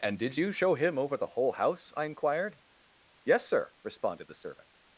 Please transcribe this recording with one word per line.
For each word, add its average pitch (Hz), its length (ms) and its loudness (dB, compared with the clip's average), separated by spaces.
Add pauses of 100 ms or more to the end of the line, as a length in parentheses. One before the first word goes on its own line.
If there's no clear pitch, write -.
"And 104 140 0
did 131 220 -2
you 180 160 0
show 185 240 2
him 147 240 2
over 139 180 -2
the - 220 -4
whole 127 140 2
house?" 151 420 -2
I 151 120 -4
inquired. 156 520 -2 (640)
"Yes, 175 220 4
sir," - 380 0
responded 92 420 -4
the 80 80 -18
servant. - 400 -14 (240)